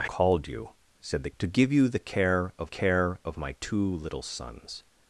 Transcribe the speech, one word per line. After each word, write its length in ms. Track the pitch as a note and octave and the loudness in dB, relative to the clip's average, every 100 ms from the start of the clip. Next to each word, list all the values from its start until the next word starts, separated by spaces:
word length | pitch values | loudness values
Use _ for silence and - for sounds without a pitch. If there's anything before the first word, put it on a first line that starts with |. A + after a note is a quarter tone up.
"I 60 | - | -6
called 420 | - F#2 F2+ C#2+ | 2 4 4 0
you," 220 | A1+ - _ _ _ | -10 -12 _ _ _
said 220 | - C#3+ | -6 -4
the 60 | G#2+ - | -4 -4
"to 80 | F#2 | 0
give 260 | A2+ C3 | 2 4
you 160 | C#3+ C3 | 6 4
the 120 | A#2+ | 2
care 520 | - G2+ F#2 F#2 F2+ - | -4 0 2 2 0 -6
of 140 | E2+ | -10
care 520 | - G2 F2+ F2+ F#2 | -2 2 4 2 -2
of 140 | E2 D#2 | -8 -6
my 160 | C#2 C#2 | -8 -8
two 340 | - G#2 G2 F2 | -4 0 0 -2
little 260 | D2+ C2+ | -6 -8
sons. 640 | - - A#1+ A1+ - - _ _ | -8 -10 -10 -14 -16 -16 _ _